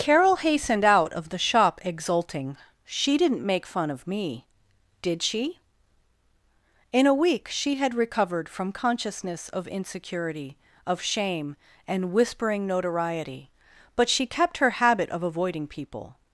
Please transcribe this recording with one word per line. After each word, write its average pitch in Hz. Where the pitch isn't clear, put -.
Carol 359
hastened 285
out 202
of 160
the 185
shop 196
exulting, 165
"She -
didn't 277
make 190
fun 160
of 139
me.... 180
Did 170
she?" 269
In 262
a 277
week 294
she -
had 269
recovered 202
from 190
consciousness 214
of 175
insecurity, 170
of 180
shame 170
and 185
whispering 214
notoriety, 170
but 240
she -
kept 339
her 254
habit 233
of 170
avoiding 165
people. 127